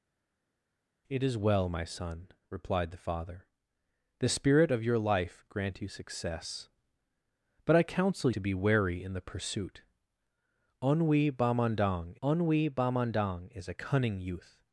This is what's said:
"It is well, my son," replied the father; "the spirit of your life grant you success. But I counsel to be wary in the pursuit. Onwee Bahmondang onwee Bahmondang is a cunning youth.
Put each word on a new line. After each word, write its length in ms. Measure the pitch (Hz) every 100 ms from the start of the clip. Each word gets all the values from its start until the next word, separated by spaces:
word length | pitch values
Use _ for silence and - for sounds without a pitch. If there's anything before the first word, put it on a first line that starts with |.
| _ _ _ _ _ _ _ _ _ _ _
"It 140 | 135
is 160 | 135 117
well, 300 | 104 101 90
my 160 | 85
son," 480 | 87 - 87 82 92 _ _
replied 400 | 95 - 92 85
the 80 | 87
father; 500 | - 85 90 90 _ _ _ _ _ _ _ _
"the 100 | 120
spirit 440 | - 139 143 165
of 120 | 120
your 140 | 113 117
life 460 | 104 98 87 - _
grant 320 | 104 98 95
you 80 | 98
success. 800 | - - - 87 82 - - - _ _ _ _ _ _ _ _ _
But 120 | - 165
I 60 |
counsel 480 | 165 - 190 - 135
to 100 | 107
be 140 | 98
wary 480 | 95 101 110 92 90
in 100 | 92
the 80 | 92
pursuit. 640 | - 92 - 113 92 - _ _ _ _ _ _ _ _ _ _
Onwee 480 | 131 156 160 151 147
Bahmondang 840 | 131 120 120 117 107 101 90 85 -
onwee 460 | 139 165 170 156 156
Bahmondang 840 | 131 123 127 120 107 101 87 90 101
is 120 | 90
a 60 |
cunning 480 | - - 139 120 95
youth. 440 | 92 87 - _ _